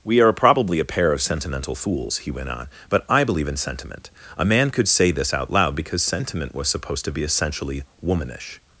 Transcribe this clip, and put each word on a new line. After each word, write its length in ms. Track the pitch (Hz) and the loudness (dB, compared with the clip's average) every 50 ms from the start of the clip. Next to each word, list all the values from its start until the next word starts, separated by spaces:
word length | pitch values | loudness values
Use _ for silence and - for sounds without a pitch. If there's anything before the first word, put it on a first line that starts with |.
| _ | _
"We 180 | 107 113 120 | 4 6 8
are 120 | 117 113 107 | 8 6 6
probably 460 | - 123 123 143 135 117 90 87 80 | 8 6 6 8 6 2 0 0 0
a 60 | 76 | -2
pair 260 | - - 101 87 80 | -2 0 2 2 2
of 100 | 73 69 | 2 2
sentimental 540 | - - 82 80 78 82 71 67 67 - 65 | 0 -2 -2 -4 -2 -4 -6 -6 -6 -6 -8
fools," 440 | - - 104 90 67 60 53 - - | -4 -2 -2 -2 -2 -2 -4 -6 -6
he 120 | - - | -6 -6
went 180 | 62 67 67 65 | -6 -6 -8 -8
on, 200 | 62 60 64 - - - - - | -8 -10 -10 -14 -16 -20 -4 0
"but 160 | 98 101 - - | 0 0 2 2
I 140 | 120 139 143 | 2 2 2
believe 240 | 120 95 80 73 | 2 0 0 -2
in 100 | 71 71 | -2 -4
sentiment. 520 | 69 - - - - - - - - - - _ - - - - | -4 -6 -6 -8 -8 -10 -14 -14 -16 -18 -20 _ -20 -20 -14 -4
A 80 | - 82 | -2 2
man 260 | 101 110 120 139 139 | 2 4 4 2 2
could 160 | - 131 113 | 0 0 0
say 240 | - - - 92 90 | 2 4 4 4 4
this 220 | 80 71 65 - - | 4 0 -2 -2 -2
out 180 | 69 65 - | -4 -4 0
loud 240 | - 98 90 73 71 | 0 0 2 2 -2
because 280 | 76 80 - - 87 - | -4 -6 -4 -4 -2 -2
sentiment 520 | - - 87 135 - - 85 71 65 - | -2 -2 -4 -4 -6 -6 -6 -6 -6 -6
was 140 | 69 - - | -4 -4 -2
supposed 360 | - - - - 73 - - | -4 -4 -4 -6 -6 -4 -4
to 60 | - | -4
be 120 | 71 78 76 | -4 -4 -2
essentially 600 | 76 - - 80 76 73 - 78 69 69 69 67 _ _ _ | -2 0 0 -2 -2 -2 -6 -6 -6 -6 -8 -10 _ _ _
womanish. 600 | - 85 92 85 76 62 60 - - - - - _ _ _ _ | -2 0 0 0 -2 -6 -10 -14 -14 -16 -16 -20 _ _ _ _